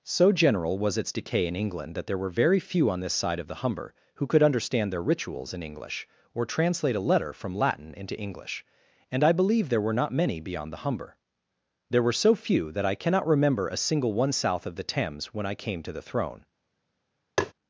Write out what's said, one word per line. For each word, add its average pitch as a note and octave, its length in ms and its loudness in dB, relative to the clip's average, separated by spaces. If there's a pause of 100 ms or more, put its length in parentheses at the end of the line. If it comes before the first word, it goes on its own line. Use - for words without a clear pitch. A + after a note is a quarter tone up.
So - 280 4
general G2 480 2
was G#2 180 0
its G#2 140 -4
decay G#2 340 0
in F2 100 -2
England F2 380 -4
that - 140 -6
there G2 100 -2
were F#2+ 140 -4
very C#3+ 280 4
few D#3 300 0
on F#2 120 -2
this F2+ 120 -4
side E2+ 260 -2
of D#2 80 -8
the F2 140 -8
Humber A2 320 -4 (220)
who C#3+ 100 -2
could D3+ 160 4
understand A#2+ 500 2
their F2 120 -2
rituals D#2 500 -4
in F2 80 -6
English, D2+ 460 -10 (260)
or A#2+ 100 -2
translate D#3 520 0
a G2+ 140 0
letter F#2+ 240 2
from F#2 220 -8
Latin F#2 380 -2
into - 260 -8
English; F#2+ 460 -8 (460)
and C3 120 2
I D3+ 80 8
believe F#3 380 2
there A#2+ 100 4
were G#2+ 140 0
not B2 180 0
many B2+ 280 0
beyond D#2+ 340 -6
the - 100 -12
Humber. B2+ 340 -4 (760)
There A#2+ 120 4
were A#2 100 4
so G#3+ 200 4
few G#2+ 380 0
that G2 140 -2
I G2 100 2
cannot F3 320 0
remember C#3+ 400 4
a F#2 100 -4
single B2+ 360 0
one B2+ 180 2
south F#2 340 0
of F2+ 100 -6
the F#2 80 -8
Thames D#2 520 -4
when G#2 100 -2
I G2 80 -4
came G2 300 -6
to E2+ 100 -8
the D2 80 -8
throne. D2+ 440 -4 (1200)